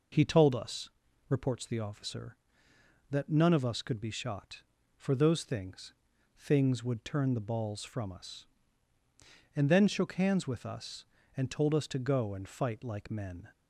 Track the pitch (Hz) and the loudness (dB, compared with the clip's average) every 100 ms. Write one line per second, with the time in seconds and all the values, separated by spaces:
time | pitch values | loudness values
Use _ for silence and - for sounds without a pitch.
0 | _ - 147 165 151 123 - - - _ | _ 2 6 8 6 4 -6 -12 -14 _
1 | _ _ _ 131 - 117 - 117 104 107 | _ _ _ -2 -2 -6 -6 -6 -6 -8
2 | - 113 117 - _ _ _ _ _ _ | -10 -10 -12 -18 _ _ _ _ _ _
3 | _ 139 - 156 170 165 123 117 - 110 | _ -4 2 4 6 4 2 -4 -6 -6
4 | 110 - 127 98 _ - _ _ _ _ | -6 -6 -8 -8 _ -20 _ _ _ _
5 | - 131 156 165 - 110 92 - - _ | -2 4 4 4 -2 -6 -6 -12 -20 _
6 | _ _ _ _ - 143 135 123 117 117 | _ _ _ _ 2 4 4 2 -2 -6
7 | - 151 135 120 101 113 107 104 - 131 | -4 -2 0 -2 -2 -4 -4 -8 -8 -8
8 | 101 90 - - _ _ _ _ _ _ | -8 -10 -16 -18 _ _ _ _ _ _
9 | _ _ - - _ - 143 180 202 - | _ _ -20 -20 _ -2 4 6 4 2
10 | 180 - 190 190 131 120 110 110 - - | -2 0 0 0 -2 -8 -8 -10 -12 -16
11 | _ _ _ - 127 - 151 151 - 135 | _ _ _ -6 -6 0 2 2 -2 -4
12 | 123 135 107 98 95 - 131 107 127 104 | 0 0 0 -6 -10 -4 -4 -4 -8 -8
13 | - 110 95 87 104 _ | -6 -6 -6 -8 -14 _